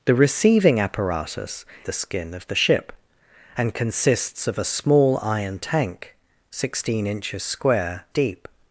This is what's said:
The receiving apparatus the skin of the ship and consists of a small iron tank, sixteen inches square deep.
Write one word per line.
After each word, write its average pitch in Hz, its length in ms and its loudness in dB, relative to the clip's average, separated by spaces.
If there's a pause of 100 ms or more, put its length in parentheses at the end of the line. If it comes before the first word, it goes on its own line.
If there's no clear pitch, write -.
The 127 100 4
receiving 160 640 4
apparatus 95 840 -4 (200)
the - 100 -8
skin 85 400 -8
of 90 140 -14
the 98 80 -6
ship - 380 0 (640)
and 120 180 -2
consists - 720 -2
of 110 100 -4
a 101 80 -4
small 139 560 4
iron 104 380 -4
tank, - 560 -4 (340)
sixteen 113 560 -4
inches 101 380 -6
square 92 640 -2
deep. 120 400 -2 (240)